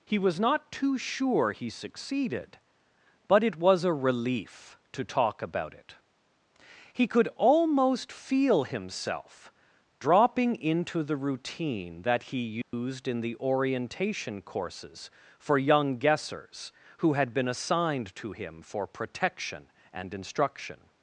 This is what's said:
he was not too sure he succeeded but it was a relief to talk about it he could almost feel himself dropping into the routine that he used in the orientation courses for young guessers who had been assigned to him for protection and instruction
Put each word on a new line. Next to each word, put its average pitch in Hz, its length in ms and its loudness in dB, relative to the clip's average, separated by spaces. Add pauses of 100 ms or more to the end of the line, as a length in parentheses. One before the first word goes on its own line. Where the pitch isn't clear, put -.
he 208 140 0
was 180 200 2
not 262 320 0
too 269 260 0
sure 214 540 0
he 113 200 -6
succeeded 127 880 -6 (680)
but 208 160 6
it 202 140 0
was 175 260 6
a 175 100 2
relief 127 840 -2 (140)
to 135 100 -6
talk 113 380 -2
about 85 320 -6
it - 220 -20 (1000)
he 247 140 2
could 233 280 4
almost 269 760 4
feel 269 520 2
himself - 880 -8 (480)
dropping 233 560 4
into 160 480 0
the 147 140 -2
routine 123 840 -4
that 120 200 2
he - 160 -6
used 120 680 -6
in 120 140 -2
the 117 160 -4
orientation 131 1040 -2
courses 82 680 -8 (260)
for 147 200 2
young 139 400 4
guessers 139 760 -2 (280)
who 160 140 2
had 131 200 0
been 127 140 0
assigned 143 680 -2
to 110 160 -10
him 82 300 -10
for 98 260 -6
protection - 840 -6 (220)
and 180 200 -8
instruction 95 760 -4 (140)